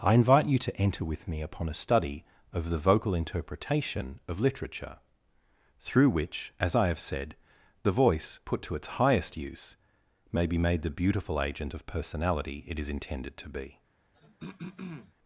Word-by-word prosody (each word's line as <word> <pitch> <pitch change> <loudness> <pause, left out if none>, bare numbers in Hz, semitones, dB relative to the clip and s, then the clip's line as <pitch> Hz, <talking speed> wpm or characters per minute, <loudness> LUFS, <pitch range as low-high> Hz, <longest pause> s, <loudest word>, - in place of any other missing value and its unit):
I 105 +4 +6
invite 130 +5 +8
you 135 - +4
to - - -3
enter 100 -3 +1
with 80 +5 -6
me 80 -3 -4
upon 80 +1 -6
a 75 - -6
study 70 +4 +1 0.3
of 85 0 -4
the 85 - 0
vocal 100 +5 +4
interpretation 85 - -3
of 90 +1 -6
literature, 135 +2 -2 0.8
through 135 +3 +5
which, 80 - -3
as 90 -1 +1
I 115 -5 +5
have 85 -3 -1
said, 70 +3 -2 0.5
the - - +4
voice, - - +3
put - - -4
to - - -4
its - - -7
highest - - +4
use, 70 -3 -7 0.5
may 85 0 +1
be 85 +1 -1
made 85 0 +2
the 85 - -2
beautiful 90 0 -1
agent 70 +1 -3
of - - -12
personality 70 +3 -3
it 85 -3 -6
is 75 -1 -5
intended 70 -2 -7
to - - -10
be. 70 +1 -10
85 Hz, 165 wpm, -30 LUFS, 75-100 Hz, 0.8 s, invite